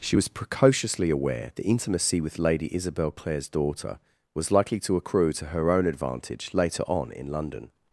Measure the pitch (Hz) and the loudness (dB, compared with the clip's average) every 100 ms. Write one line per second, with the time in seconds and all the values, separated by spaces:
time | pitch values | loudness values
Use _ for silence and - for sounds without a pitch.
0 | - 104 - - - - 135 135 117 - | 2 2 2 -6 -8 6 6 6 -2 0
1 | 85 71 67 60 62 - - 120 - 87 | 2 2 0 -4 -6 -4 0 0 0 -2
2 | - 87 78 - 82 80 80 90 87 76 | 0 0 -2 0 0 0 -2 -4 -4 -2
3 | 78 - - 76 69 78 73 71 - - | -2 -4 -6 -6 -2 0 0 -2 -10 -12
4 | _ _ _ - - 101 98 107 - 90 | _ _ _ -6 4 4 4 -2 0 -2
5 | - 101 82 73 78 82 82 92 90 69 | 2 2 2 0 -4 0 2 4 2 -2
6 | 67 62 - 55 - 92 85 - - 87 | -4 -6 -10 -12 -4 0 0 -2 -2 -2
7 | 60 50 69 73 78 53 57 _ _ | -4 -8 -6 -4 -6 -8 -14 _ _